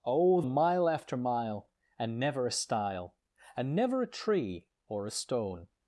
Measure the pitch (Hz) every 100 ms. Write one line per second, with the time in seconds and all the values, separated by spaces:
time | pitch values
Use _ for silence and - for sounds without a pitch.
0 | 120 139 180 185 135 135 170 180 170 156
1 | - 131 123 120 113 104 - _ _ -
2 | 117 113 139 135 123 - - 117 101 92
3 | 90 _ _ _ - - 131 165 247 262
4 | 247 - - 202 107 87 _ _ _ 104
5 | 104 - - 123 101 90 90 _